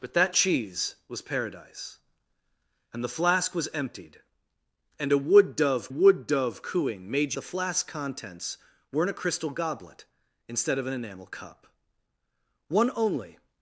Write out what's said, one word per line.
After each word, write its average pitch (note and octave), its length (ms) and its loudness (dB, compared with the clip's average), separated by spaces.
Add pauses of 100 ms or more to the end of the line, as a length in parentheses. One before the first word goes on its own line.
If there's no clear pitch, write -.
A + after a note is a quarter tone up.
But B2+ 140 -12
that F#3 180 4
cheese A#2+ 600 0 (120)
was A#2+ 140 -10
Paradise; G#2 760 -8 (920)
and A#2+ 120 -6
the B2 40 -2
flask F3 480 0
was D#3+ 180 -2
emptied, A2 460 -8 (800)
and C#3 120 0
a C#3+ 60 6
wood D#3 380 6
dove C3+ 360 2
wood D#3 400 6
dove C3 380 0
cooing A2 460 -2
made C#3 260 0
the C3 80 -4
flask's F#3 480 -4
contents B2+ 680 -8 (340)
were D3 100 2
in F#3 60 0
a F#3+ 40 -4
crystal E3 380 -4
goblet C#3 540 -6 (420)
instead A#2+ 320 -2
of B2+ 80 -4
an C3 60 -4
enamel G2+ 340 -8
cup... - 400 -16 (1000)
one A3+ 260 4
only D3+ 440 -2 (220)